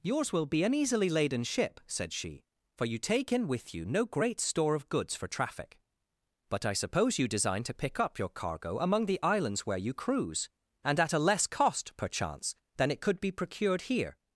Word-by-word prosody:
"Yours 275 - 0
will 160 -4 +1
be 160 +3 +2
an 220 +6 +4
easily 250 -10 +3
laden 145 -7 +2
ship," 120 - -1
said - - -4
she, 75 -6 -6 0.3
"for 120 - -1
you 115 0 -2
take 235 - 0
in 245 -3 +2
with 125 -7 -4
you 85 -1 -7
no 200 - +2
great 225 -1 0
store 155 -2 +3
of 150 -3 -3
goods - - -1
for - - -7
traffic. - - -5 0.7
But - - -3
I 100 - +1
suppose 190 - +2
you 130 - +3
design 105 -1 +1
to - - -5
pick - - -5
up - - +1
your - - -3
cargo 85 0 -5
among 205 +6 +3
the 195 -3 0
islands 190 - +1
where 95 -3 -2
you 120 +4 -2
cruise, 240 - -1 0.3
and 145 +3 +2
at 165 -1 +4
a 160 - +4
less 195 +5 +5
cost, 285 - +1
perchance, - - -3 0.2
than - - +4
it - - -3
could 200 -4 +1
be 195 -2 -1
procured 185 +1 -1
here?" 255 +5 -2
170 Hz, 210 wpm, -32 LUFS, -, 0.7 s, less